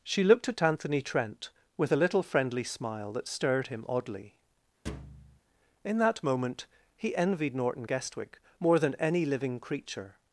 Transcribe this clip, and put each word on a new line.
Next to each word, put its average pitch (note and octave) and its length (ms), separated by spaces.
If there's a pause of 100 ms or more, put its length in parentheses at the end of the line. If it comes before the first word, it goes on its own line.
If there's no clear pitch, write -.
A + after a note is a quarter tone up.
She - 200
looked A3 260
at A#3 120
Anthony D#3 400
Trent A#2 480 (280)
with D3+ 140
a D#3+ 40
little F3+ 280
friendly B2+ 400
smile A2 500
that - 160
stirred C3 400
him A2+ 200
oddly. G#2+ 480 (1500)
In G#3+ 140
that A3+ 240
moment B2+ 440 (300)
he - 200
envied D#3 380
Norton B2 300
Guestwick A#2 560 (220)
more E3 180
than D3 200
any E3 280
living C3 340
creature. - 560 (160)